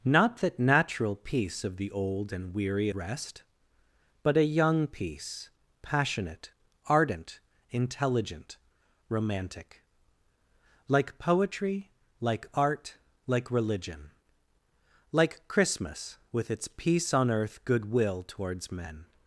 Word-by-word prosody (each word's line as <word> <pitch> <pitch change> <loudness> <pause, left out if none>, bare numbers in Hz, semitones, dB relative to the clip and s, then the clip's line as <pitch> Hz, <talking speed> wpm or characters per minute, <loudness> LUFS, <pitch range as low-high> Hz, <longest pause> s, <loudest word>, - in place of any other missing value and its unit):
Not 185 - +6
that 185 -3 -1
natural 130 -5 +4
peace 105 0 -3
of 95 -4 -5
the 100 +1 -5
old 100 +1 -3
and 90 -1 -7
weary 100 0 0
rest; 100 -4 -7 0.8
but 150 0 +3
a 160 - +8
young 155 0 +4
peace, 90 - -8 0.3
passionate, 115 - -2 0.3
ardent, 150 - +2 0.3
intelligent, 125 - -2 0.5
romantic, 105 -5 -4 1.0
like 140 +1 +2
poetry, 195 +2 +1 0.3
like 115 -2 -1
art, 145 +1 0 0.3
like 125 -2 0
religion. 95 -11 -2 1.0
Like 160 +1 +2
Christmas, 200 -3 0
with 115 0 -2
its 110 -1 -3
peace 170 -2 +1
on 130 -2 +5
earth, 110 -1 -2
goodwill 110 -6 +1
towards 90 -3 -7
men. 85 -3 -11
115 Hz, 105 wpm, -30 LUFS, 100-150 Hz, 1.0 s, a